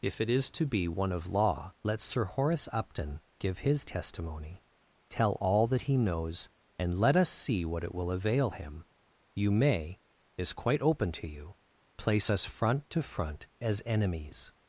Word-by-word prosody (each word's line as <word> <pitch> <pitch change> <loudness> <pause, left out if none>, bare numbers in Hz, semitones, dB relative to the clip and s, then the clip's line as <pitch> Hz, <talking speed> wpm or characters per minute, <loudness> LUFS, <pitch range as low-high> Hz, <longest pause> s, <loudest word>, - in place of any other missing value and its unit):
"If 100 - -3
it 110 +1 0
is 130 +2 +3
to 160 - 0
be 105 - 0
one 95 +3 -1
of 90 0 -5
law, 100 -1 +1
let 105 0 -1
Sir 115 0 +2
Horace 140 - +1
Upton 85 -9 -5 0.2
give 95 -1 -3
his 140 +4 +2
testimony, 85 -1 -6 0.5
tell - - +2
all 105 +5 +3
that 130 +1 0
he 135 -1 +2
knows, 85 -7 -1 0.3
and 90 0 -2
let 115 - +5
us 180 -3 +6
see 100 - +2
what 85 +1 -4
it 85 - -6
will 90 0 -3
avail 110 +8 +1
him. 75 +3 -12 0.5
You 100 0 +1
may 100 - +2 0.4
is - - -1
quite - - 0
open 140 - +2
to 80 - -7
you 75 -1 -14 0.4
place 105 -1 +3
us 100 -3 +6
front 125 +6 -1
to 165 - +1
front 80 - -6
as 110 -3 0
enemies. 95 -9 -2
100 Hz, 175 wpm, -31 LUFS, 85-120 Hz, 0.5 s, us